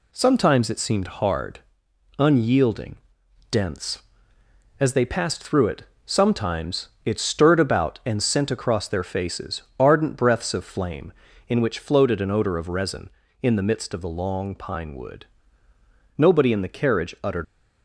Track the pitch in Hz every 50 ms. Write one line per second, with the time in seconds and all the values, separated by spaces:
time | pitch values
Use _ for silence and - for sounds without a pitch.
0 | _ _ _ - - 254 269 - - 165 143 123 113 - 113 - - - 113 101
1 | 92 - - - 107 101 87 67 58 50 - - _ _ _ _ _ _ _ _
2 | _ _ _ - 139 151 147 123 110 117 127 135 135 117 101 - 60 - - -
3 | _ _ _ _ _ _ _ _ _ _ - 110 98 87 69 - - - - -
4 | _ _ _ _ _ _ _ _ _ _ _ _ _ _ _ - 139 131 131 135
5 | 127 - - 185 175 165 - - - - - 147 120 92 - - - _ _ _
6 | _ - - - 196 214 208 - 110 87 85 82 82 82 - - - - _ _
7 | _ 117 107 - - - - - 151 160 170 160 156 135 120 95 82 71 - -
8 | _ 127 110 104 - - - 143 143 - 131 - - 127 113 104 - - - 95
9 | 87 - - 104 90 87 - - - - - - - _ _ - 131 139 156 156
10 | 156 147 - - 123 120 117 110 - - - 95 - - - 98 92 87 80 69
11 | - 92 - _ _ _ _ - _ _ 123 120 117 113 - - - - 147 139
12 | 139 123 113 95 98 95 101 107 107 98 87 82 82 87 87 92 98 92 - -
13 | 85 - _ _ _ _ _ _ - 127 113 101 95 104 110 - - - - 87
14 | 90 85 82 85 90 95 95 95 98 98 92 _ - - - 80 82 78 71 64
15 | 58 50 50 - - _ _ _ _ _ _ _ _ _ _ _ _ _ _ _
16 | _ _ _ - 185 185 180 151 139 123 113 104 92 87 - - - 139 113 87
17 | 85 - - _ - 104 90 87 82 _ _ _ _ _ _ _